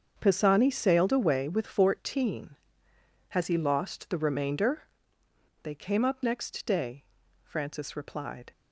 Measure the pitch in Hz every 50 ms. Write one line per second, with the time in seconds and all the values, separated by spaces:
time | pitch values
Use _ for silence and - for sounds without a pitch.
0 | _ _ _ _ - 208 185 - - 196 196 202 247 277 - - - 202 170 170
1 | 180 196 262 269 214 170 135 131 135 151 175 220 220 - - - 190 190 - _
2 | _ - - 277 262 220 147 113 - - 143 _ _ _ _ _ _ _ _ _
3 | _ _ _ _ _ _ - 185 170 - 170 170 156 143 143 139 180 - - -
4 | - _ - 156 156 151 147 143 143 139 143 143 196 240 302 - - _ _ _
5 | _ _ _ _ _ _ _ _ _ _ _ _ - 156 151 _ - - 202 208
6 | 247 262 262 _ - 233 240 - - - - - - - 196 175 135 120 123 139
7 | _ _ _ _ _ _ _ _ _ _ - 160 143 143 - - 143 - - 147
8 | 143 - - 151 143 127 123 127 123 - _ _ _ _